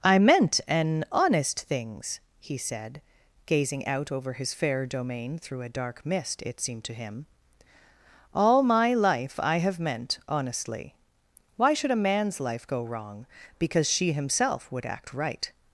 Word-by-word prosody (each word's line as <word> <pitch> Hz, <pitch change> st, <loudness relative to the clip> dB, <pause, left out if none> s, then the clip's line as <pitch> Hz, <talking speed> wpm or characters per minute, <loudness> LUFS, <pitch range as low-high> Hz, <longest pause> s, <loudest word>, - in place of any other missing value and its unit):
"I 190 Hz, +1 st, +8 dB
meant 200 Hz, -2 st, +7 dB
an 160 Hz, 0 st, +1 dB
honest 360 Hz, -, +3 dB
things," 115 Hz, -8 st, -6 dB, 0.2 s
he 145 Hz, -, -8 dB
said, 115 Hz, +3 st, -7 dB, 0.4 s
gazing 145 Hz, -4 st, 0 dB
out 140 Hz, +1 st, -2 dB
over 135 Hz, -1 st, -5 dB
his 130 Hz, 0 st, -4 dB
fair 135 Hz, -4 st, -1 dB
domain 125 Hz, +2 st, -6 dB
through 135 Hz, -5 st, -10 dB
a 120 Hz, -, -8 dB
dark 125 Hz, +2 st, -8 dB
mist, 185 Hz, +1 st, -3 dB
it 120 Hz, -, -9 dB
seemed 115 Hz, -4 st, -4 dB
to 115 Hz, -, -7 dB
him. 115 Hz, +4 st, -11 dB, 1.1 s
"All 235 Hz, +7 st, +7 dB
my 235 Hz, -1 st, +5 dB
life 185 Hz, -, +2 dB
I 160 Hz, +2 st, +2 dB
have 185 Hz, +1 st, 0 dB
meant 140 Hz, -7 st, -2 dB
honestly. 135 Hz, -5 st, -4 dB, 0.6 s
Why 270 Hz, +5 st, +5 dB
should 295 Hz, -2 st, -1 dB
a 255 Hz, -, +3 dB
man's 205 Hz, -3 st, +1 dB
life 120 Hz, -3 st, -5 dB
go 130 Hz, -3 st, -3 dB
wrong 110 Hz, -1 st, -10 dB, 0.3 s
because 165 Hz, -2 st, +2 dB
she 180 Hz, -2 st, +3 dB
himself 145 Hz, -, 0 dB
would 125 Hz, -1 st, -6 dB
act -, -, -9 dB
right?" -, -, -4 dB
140 Hz, 155 wpm, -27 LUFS, 125-185 Hz, 1.1 s, I